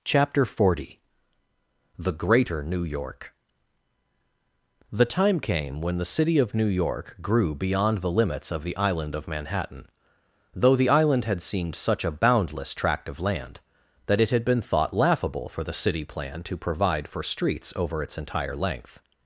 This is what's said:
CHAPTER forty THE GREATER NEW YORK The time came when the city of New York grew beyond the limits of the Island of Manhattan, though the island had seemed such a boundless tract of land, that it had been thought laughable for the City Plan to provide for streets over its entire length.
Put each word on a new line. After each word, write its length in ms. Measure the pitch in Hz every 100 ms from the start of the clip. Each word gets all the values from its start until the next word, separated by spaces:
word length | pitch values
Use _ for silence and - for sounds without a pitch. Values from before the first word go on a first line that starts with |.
CHAPTER 420 | - 143 143 -
forty 540 | 123 - 98 82 - - _ _ _ _ _ _ _ _ _ -
THE 140 | 85
GREATER 520 | 78 87 120 127 80
NEW 200 | 73 90
YORK 500 | 85 73 65 - - _ _ _ _ _ _ _ _ _ _ _ _ _ _ _ _
The 140 | 107
time 340 | 120 - 202 180
came 400 | - 82 71 71
when 180 | 85 87
the 120 | 87
city 300 | - 160 160
of 160 | 120
New 100 | 110
York 520 | 107 90 80 62 - -
grew 320 | 85 117 87
beyond 460 | 71 92 95 107 107
the 120 | 90
limits 400 | 92 104 71 -
of 120 | 82
the 120 | 82
Island 380 | - 101 85 76
of 140 | 76 73
Manhattan, 640 | 76 76 98 - 67 - _ _ _ _ _ _
though 200 | - 123
the 140 | 127 127
island 360 | 147 156 131
had 140 | 110 92
seemed 360 | - 98 85
such 280 | - - 104
a 80 | 87
boundless 640 | 78 117 123 85 69 67
tract 360 | - 87 73 -
of 100 | 71
land, 400 | 92 98 - - _ _ _ _ -
that 120 | 101
it 120 | 110
had 120 | 120
been 200 | 120 123
thought 280 | - 80 80
laughable 560 | 98 151 175 78 69 64
for 160 | -
the 80 | 80
City 320 | - 104 80
Plan 380 | 73 - 69 78
to 140 | - 85
provide 500 | - 80 95 78 71
for 140 | 85
streets 500 | - - 170 78 -
over 260 | - 87 80
its 160 | 71 -
entire 380 | 76 - 69
length. 440 | 69 92 65 - - _ _